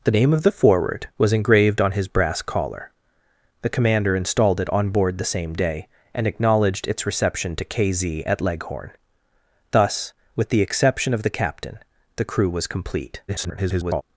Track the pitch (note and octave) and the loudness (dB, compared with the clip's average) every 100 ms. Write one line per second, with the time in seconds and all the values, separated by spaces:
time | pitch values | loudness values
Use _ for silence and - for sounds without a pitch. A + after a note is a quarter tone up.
0 | - G#2+ C3+ D#3 F#3 - A#2 F2+ - - | 2 4 4 4 2 4 4 4 0 -6
1 | - - G#2+ A2 G#2 G#2+ G#2 G#2 G2 G2 | -12 0 2 2 6 6 6 4 0 0
2 | F#2 - E2 D#2+ - F#2+ C#2+ G1+ - _ | -2 0 0 -2 -4 -4 -4 -8 -16 _
3 | _ _ _ _ _ _ A#2+ - A#2 A2 | _ _ _ _ _ _ -4 0 2 2
4 | G2 F#2+ F2+ - G#2+ F#2 F#2 G2+ G2+ G2+ | 2 0 0 2 2 2 0 0 0 2
5 | F#2 F#2 - F#2+ E2 E2+ F2 D#2 - _ | 0 -2 -4 -4 -6 -2 -2 -4 -12 _
6 | _ - A2 - A2+ A2 G2+ F#2 - G#2+ | _ -4 -4 0 2 4 2 0 -6 -4
7 | G#2 - F#2+ - F2+ D#2+ - - G2 F#2 | -4 -2 -2 -2 -6 -6 -6 -2 0 0
8 | F#2 D#2+ - G2+ F2+ E2 - A#1+ G1+ _ | -4 -4 -4 -2 -2 -4 -8 -10 -12 _
9 | _ _ _ _ _ _ _ A2+ G2+ - | _ _ _ _ _ _ _ 2 2 -2
10 | - _ _ - A2 A2 G2 - C3+ - | -10 _ _ -4 0 0 0 2 0 2
11 | - A#2 G#2+ - G2+ - - - - _ | -2 0 -2 -2 -6 -6 -14 -14 -20 _
12 | _ - A2+ - F#2+ F2 - - - E2 | _ -8 -4 0 0 0 -4 -6 -4 -6
13 | B1 - - G2 F2 - F#2 F2+ F2 D#2+ | -6 -14 -8 -6 -6 -4 -2 -2 -2 -4
14 | - | -4